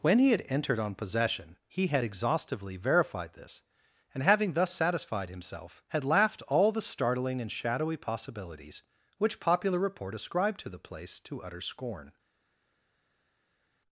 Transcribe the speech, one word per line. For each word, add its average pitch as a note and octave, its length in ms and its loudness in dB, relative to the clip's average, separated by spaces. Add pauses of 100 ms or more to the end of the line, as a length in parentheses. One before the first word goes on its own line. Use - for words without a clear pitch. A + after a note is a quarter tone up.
When F3 160 6
he C4 140 8
had - 160 2
entered C3 320 2
on G#2 160 -2
possession G#2 640 -2 (100)
he F#3+ 200 0
had C#3 180 2
exhaustively G2+ 720 -2
verified G2+ 560 0
this, - 300 -16 (520)
and C3+ 80 -4
having G3 300 6
thus E3+ 200 2
satisfied C#3+ 560 -2
himself F2+ 600 -12
had D3 160 -2
laughed F#3 380 2
all F#3+ 300 4
the A3 80 -2
startling B2+ 600 0
and A2 100 -4
shadowy D3 460 -2
possibilities F2+ 880 -8 (340)
which - 240 -2
popular F3 380 2
report F3+ 360 -4
ascribed F#3 460 -2
to - 80 -10
the F2+ 100 -10
place E2+ 420 -12
to - 220 -10
utter F2+ 180 -10
scorn. A2 520 -8 (1900)